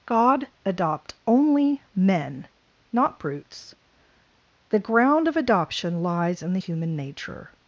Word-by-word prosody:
God 255 +4 +3 0.2
adopt 175 -5 -3
only 285 +3 +4
men, 175 -8 0 0.4
not 260 +6 +1
brutes. 145 -3 -10 1.0
The 215 - +3
ground 250 +10 +3
of 330 - 0
adoption 180 - 0
lies 175 0 -1
in 170 +3 -4
the 190 - -1
human 165 -3 -4
nature. 140 -1 -11
190 Hz, 115 wpm, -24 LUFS, 170-260 Hz, 1.0 s, only